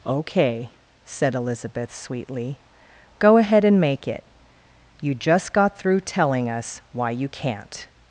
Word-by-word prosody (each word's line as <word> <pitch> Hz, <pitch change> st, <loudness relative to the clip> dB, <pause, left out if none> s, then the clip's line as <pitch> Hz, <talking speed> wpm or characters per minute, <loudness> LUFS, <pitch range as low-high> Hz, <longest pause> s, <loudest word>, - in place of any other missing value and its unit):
"Okay," 130 Hz, -, -1 dB, 0.3 s
said 140 Hz, -4 st, -2 dB
Elizabeth 120 Hz, -1 st, -6 dB
sweetly. 130 Hz, +1 st, -9 dB, 0.6 s
"Go 210 Hz, +2 st, +8 dB
ahead 215 Hz, -2 st, +5 dB
and 205 Hz, -2 st, +6 dB
make 140 Hz, -5 st, 0 dB
it. -, -, -6 dB, 0.8 s
You 145 Hz, -, -2 dB
just 160 Hz, +9 st, +1 dB
got 200 Hz, -1 st, +3 dB
through 190 Hz, 0 st, +1 dB
telling 135 Hz, -11 st, 0 dB
us 115 Hz, 0 st, -7 dB
why 120 Hz, -1 st, -3 dB
you 130 Hz, +4 st, -4 dB
can't." 125 Hz, -8 st, -8 dB
135 Hz, 135 wpm, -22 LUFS, 120-190 Hz, 0.8 s, Go